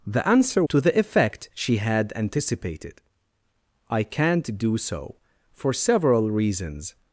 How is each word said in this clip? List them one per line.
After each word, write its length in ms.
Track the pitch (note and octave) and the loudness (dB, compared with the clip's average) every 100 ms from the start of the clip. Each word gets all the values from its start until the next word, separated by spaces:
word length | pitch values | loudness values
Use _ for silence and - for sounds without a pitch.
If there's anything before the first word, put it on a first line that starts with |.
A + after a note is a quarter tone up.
The 220 | - G#2 - | -2 -2 4
answer 360 | B3 B3+ - E3 | 4 4 2 2
to 100 | C#3+ | 2
the 180 | D#3 G#3+ | 4 2
effect 520 | G#3+ G3+ A2 - - | 2 2 0 -2 -18
she 240 | - - A2 | -8 0 0
had 360 | A2 A2 G#2+ | 2 0 0
anticipated. 840 | - G#2 - - - F#2 D#2+ - - _ _ _ _ _ _ _ _ _ | -4 -4 -4 -4 -6 -6 -10 -14 -18 _ _ _ _ _ _ _ _ _
"I 140 | A2+ | -4
can't 540 | G#2+ - D#3 E3+ - G#2 | -2 0 2 2 -2 -2
do 200 | A2+ A2+ | -2 -2
so, 400 | - D2+ C2+ - _ _ _ | -4 -10 -10 -18 _ _ _
for 200 | _ C#3 | _ -4
several 580 | B2+ - A#3 D3+ A#2 A2 | -2 0 2 4 2 2
reasons." 640 | G#2+ G#2+ F#2 E2+ D2 D2+ _ _ | 0 0 -2 -6 -10 -14 _ _